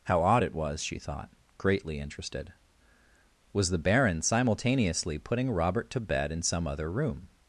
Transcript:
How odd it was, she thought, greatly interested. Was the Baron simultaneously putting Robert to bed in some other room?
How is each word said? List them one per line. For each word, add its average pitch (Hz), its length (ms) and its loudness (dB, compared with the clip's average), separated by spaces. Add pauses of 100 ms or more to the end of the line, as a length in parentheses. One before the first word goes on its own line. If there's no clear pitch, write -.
How 90 160 4
odd 107 220 4
it 67 120 -2
was, 76 280 -4
she - 160 -8
thought, - 320 -10 (280)
greatly 80 420 0
interested. - 520 -10 (1000)
Was 101 180 0
the 92 80 0
Baron 90 440 4
simultaneously 113 960 2
putting 127 320 -2
Robert 92 400 0
to 127 100 -4
bed 73 320 -2
in 85 100 -4
some 85 260 -2
other 78 220 -4
room? 110 380 -4 (200)